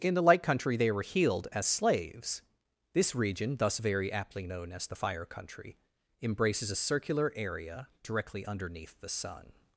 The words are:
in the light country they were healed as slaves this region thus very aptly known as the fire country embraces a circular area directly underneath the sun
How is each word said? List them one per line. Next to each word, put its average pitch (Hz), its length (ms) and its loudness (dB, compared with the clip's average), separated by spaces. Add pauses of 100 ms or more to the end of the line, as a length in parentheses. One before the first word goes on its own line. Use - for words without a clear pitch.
in 185 140 2
the 175 80 4
light 170 180 10
country - 360 2
they 113 140 6
were 101 120 -2
healed 113 480 2
as 104 160 0
slaves 117 760 0 (520)
this 190 200 2
region 113 440 0
thus 107 200 2
very 98 340 0
aptly 98 360 -6
known 87 260 -8
as 90 140 -8
the 92 100 -10
fire 87 320 -4
country - 500 -14 (460)
embraces 110 480 0
a 95 60 -4
circular 147 580 0
area 85 540 -8 (160)
directly 107 420 -4
underneath 87 540 -8
the - 80 -12
sun - 460 -10 (220)